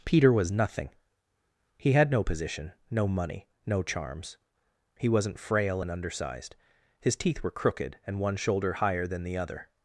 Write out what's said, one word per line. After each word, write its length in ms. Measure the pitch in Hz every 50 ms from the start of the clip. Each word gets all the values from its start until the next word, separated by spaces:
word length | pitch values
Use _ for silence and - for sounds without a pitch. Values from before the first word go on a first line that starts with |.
| _
Peter 260 | - - 160 143 131 120
was 180 | 110 90 85
nothing; 380 | 98 110 110 - - - - - - _ _ _ _ _ _ _ _ _ _ _ _ _ _ _ _
he 160 | _ - 143 131
had 180 | 147 151 143
no 120 | 135 113
position, 500 | 95 - 87 80 82 76 - - 76 80 - _ _ _
no 180 | 113 110 104
money, 400 | 98 95 90 87 82 90 95 - _ _ _ _
no 160 | 104 107 95
charms; 560 | 87 - - 87 76 65 69 82 95 - - _ _ _ _ _ _ _ _ _ _ _ _
he 100 | _ - 117
wasn't 300 | 113 107 101 104 85 -
frail 420 | - - 110 104 101 98 92 95
and 100 | 90 87
undersized, 680 | 87 87 87 87 - - 82 67 64 64 - - - _ _ _ _ _ _ _ _ _
his 160 | - 127 -
teeth 260 | - - 185 151 - -
were 60 | 90
crooked, 460 | _ - - 123 - - 69 64 - - _
and 140 | - 98 98
one 160 | 98 101 98
shoulder 380 | 98 - - 101 98 98 95
higher 360 | 87 - 107 101 92 90 90
than 160 | 90 92 87 87
the 140 | 90 90
other. 300 | 90 90 - - - - _ _ _